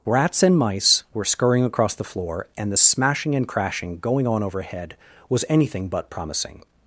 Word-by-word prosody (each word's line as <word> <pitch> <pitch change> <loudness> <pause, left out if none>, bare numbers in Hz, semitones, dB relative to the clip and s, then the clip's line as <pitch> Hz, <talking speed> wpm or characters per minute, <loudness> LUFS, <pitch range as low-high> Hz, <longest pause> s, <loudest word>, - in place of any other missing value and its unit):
Rats 130 +10 +2
and 185 -2 +5
mice 100 - +4
were - - -6
scurrying 125 0 +1
across 125 - -1
the - - -9
floor, 85 -3 -9
and 105 -2 -6
the 100 - +2
smashing 140 +7 +5
and 130 -4 -2
crashing 90 -3 -5
going 125 +6 -2
on 110 -2 -2
overhead 95 -3 -9 0.3
was 125 -2 0
anything 140 -12 0
but - - -8
promising. - - -7
115 Hz, 175 wpm, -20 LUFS, 95-135 Hz, 0.3 s, and